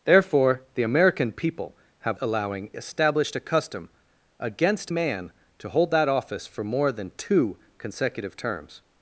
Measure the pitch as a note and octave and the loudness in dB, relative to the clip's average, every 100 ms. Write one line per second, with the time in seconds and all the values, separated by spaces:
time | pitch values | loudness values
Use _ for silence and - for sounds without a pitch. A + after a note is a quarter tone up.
0 | - F#3 F#3+ C#3+ C3 B2+ - - A2+ C#3 | 6 6 6 4 4 2 -4 -4 0 4
1 | F#3 F3 A#2+ - E3 E3 F2 _ _ _ | 4 2 -4 -2 -6 -4 -12 _ _ _
2 | A#2 - B2 A2 G#2 G2 G#2 A#2+ - - | -6 -4 -2 -2 -2 -6 -8 -12 -10 0
3 | D#3 D3+ C#3+ C3 - D#3+ - G2 E2 _ | 0 2 -2 -4 -2 -2 -2 -10 -12 _
4 | _ _ _ _ A#2 G2+ F3 G#3 - E3 | _ _ _ _ -8 0 2 2 -2 -2
5 | E3 G2 F2+ _ _ _ - C#3 E3+ D#3+ | -2 -4 -8 _ _ _ -2 0 2 2
6 | D3 C3+ - G2+ - - G#2 B2+ C#3+ A2 | 2 0 -2 -10 -8 -8 -4 0 0 -2
7 | F#2+ - - G3 A2+ F2 _ _ A2 - | -10 -10 2 2 2 -2 _ _ -10 -4
8 | C3 - G2 - A#2+ F2+ D2 - _ _ | -4 -2 -8 -6 -6 -6 -10 -20 _ _